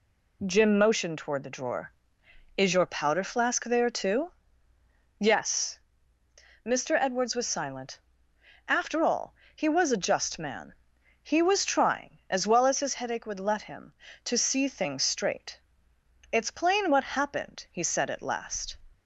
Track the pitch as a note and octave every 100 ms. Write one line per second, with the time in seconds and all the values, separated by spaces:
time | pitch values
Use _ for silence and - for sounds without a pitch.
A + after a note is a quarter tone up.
0 | _ _ _ _ G3 F#3 G#3+ G3+ G#3+ A3
1 | F3 D#3 - C#3+ C#3 C3 B2+ F#2+ D#2+ _
2 | _ _ _ - - - G3 F3+ E3+ -
3 | D3 D#3+ G3 A#3+ A#3+ A#3+ A#3 A#3+ A#3+ -
4 | F#3+ A3 E4+ _ _ _ _ _ _ _
5 | _ _ G#3 G3+ - - - - _ _
6 | _ _ _ - - - A3 B3+ - D#4
7 | C4+ B3 B3 A#3+ A3+ F#3 C#3+ C3 C3 -
8 | _ _ _ _ _ - - D4+ F4 D4+
9 | C#4 D3 G#1 _ _ - D#4 D#4+ E4 A3+
10 | E3+ E3+ - - D3+ G#2 C#2+ - _ _
11 | _ _ - D#4 E4+ G4 - D#4+ G#3+ A#2+
12 | - - _ F#3+ F#3+ A#3 C4 C4 C#4 -
13 | A#3+ A#3 A3 G3 G3 G#3 - C3 - _
14 | - - - A#3+ - C4 C4+ - E3 C3+
15 | - - G3 - - - _ _ _ _
16 | _ _ - A3+ A3 - F4 G4+ G4 C#4
17 | - C4 C#4+ C#3 - - - - E3 -
18 | C3+ A#2+ C3 G2+ - - - - - _